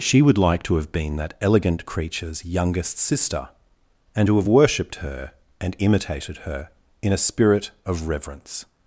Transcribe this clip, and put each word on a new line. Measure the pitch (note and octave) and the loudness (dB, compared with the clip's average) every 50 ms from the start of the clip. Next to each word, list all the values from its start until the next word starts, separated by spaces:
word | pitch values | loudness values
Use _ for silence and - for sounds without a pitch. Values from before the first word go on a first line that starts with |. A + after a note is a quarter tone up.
She | - - - C3+ D3 | 0 4 4 6 6
would | C#3+ A2+ G2+ | 6 6 6
like | F#2+ F2 F2 E2+ - | 4 4 2 0 0
to | - F2+ | -2 -2
have | D#2+ D#2 - | -2 -2 -2
been | - E2+ D#2 D2+ D2+ | -4 -4 -4 -4 -4
that | D2+ D2+ E2 - _ | -6 -6 -8 -8 _
elegant | G#2 G2+ A2 G#2 F2+ F#2 E2+ D#2+ - | 0 4 4 4 4 2 -2 -2 -4
creature's | - - F#2+ D#2+ E2 - - F2 E2 D#2+ - - | -8 -6 -6 -6 -6 -8 -10 -10 -10 -10 -10 -10
youngest | E2+ F2 F2+ F2 F2+ F2 F2+ E2+ - - | -6 -4 -2 -2 0 -2 -2 -4 -6 -4
sister, | - - - D3 C#3+ - - - C#2+ C2 - _ _ _ _ _ _ _ _ _ _ _ _ _ | -4 -4 -2 -2 -2 -2 -4 -4 -6 -8 -10 _ _ _ _ _ _ _ _ _ _ _ _ _
and | A2 G#2+ | 0 2
to | G2 G#2+ | 4 4
have | G#2 F#2 | 2 4
worshipped | G2+ G#2+ C3+ D3+ C3+ - - E2+ - - | 4 6 6 6 4 2 -4 -6 -8 -10
her | - - C#2+ C2+ C2 C2+ - _ _ _ _ _ _ | -12 -12 -12 -10 -12 -14 -16 _ _ _ _ _ _
and | F2+ F2+ F#2+ - | -6 -6 -4 0
imitated | G2 G2+ G#2+ F#2+ - - D#2 C#2+ - - D#2 | 2 2 2 2 0 -4 -8 -8 -8 -12 -14
her | - - - D2 C2+ D2 - _ _ _ _ _ _ | -12 -10 -10 -10 -10 -12 -14 _ _ _ _ _ _
in | - G#2 | -2 -2
a | G2 | 0
spirit | F#2 - - - - A#2 G#2 G2+ G2+ - - _ _ _ | 0 -2 -4 0 2 4 4 4 2 0 -8 _ _ _
of | - F2 E2 D#2+ | -6 -6 -6 -4
reverence. | D#2+ D#2 D2 - - C#2+ C#2+ _ - - - - _ _ _ _ | -4 -6 -6 -6 -12 -14 -18 _ -14 -14 -14 -16 _ _ _ _